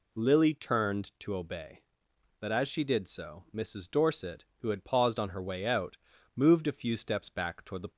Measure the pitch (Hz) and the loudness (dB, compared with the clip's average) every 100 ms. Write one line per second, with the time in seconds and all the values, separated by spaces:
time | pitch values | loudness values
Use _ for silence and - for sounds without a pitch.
0 | _ 113 117 151 160 151 - 117 104 101 | _ -2 4 6 6 2 0 2 2 0
1 | 101 _ - 95 87 90 73 80 _ _ | -4 _ -6 -6 -6 -10 -10 -18 _ _
2 | _ _ _ _ 107 110 135 - 139 117 | _ _ _ _ -2 0 -2 -4 0 0
3 | 95 - 80 80 - 104 110 101 87 143 | 0 -12 -12 -14 -10 -8 -6 -8 -2 2
4 | 160 - 87 82 _ _ 113 101 - 131 | 2 2 -8 -10 _ _ -4 -4 0 2
5 | 120 110 101 92 92 92 104 120 90 - | 4 2 -4 -4 -6 -4 -2 -2 -4 -12
6 | _ _ _ - 143 170 156 - 120 113 | _ _ _ 2 6 6 2 -4 -4 -4
7 | - 104 - - 87 - - 95 90 | -2 -4 -4 -6 -6 -8 -10 -10 -8